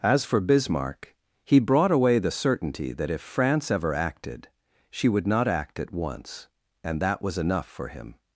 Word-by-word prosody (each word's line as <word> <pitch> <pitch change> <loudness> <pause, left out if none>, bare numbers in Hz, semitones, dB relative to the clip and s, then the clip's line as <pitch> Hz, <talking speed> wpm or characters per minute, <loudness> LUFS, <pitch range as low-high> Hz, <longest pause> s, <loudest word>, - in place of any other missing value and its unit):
As 140 +1 +3
for 115 - +1
Bismarck, 90 - 0 0.3
he 140 - +7
brought 140 - +3
away 125 -6 +5
the 105 - 0
certainty 65 - -2
that - - -5
if - - -4
France 140 +3 0
ever 90 -7 -1
acted, 75 -6 -6 0.4
she - - 0
would 105 -4 +1
not 115 +4 +2
act 75 -7 -3
at - - -7
once, 80 -7 -8 0.4
and 80 -1 -4
that 95 +1 -1
was 100 -3 -5
enough 90 +1 -2
for - - -10
him. - - -15
100 Hz, 180 wpm, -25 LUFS, 80-130 Hz, 0.4 s, he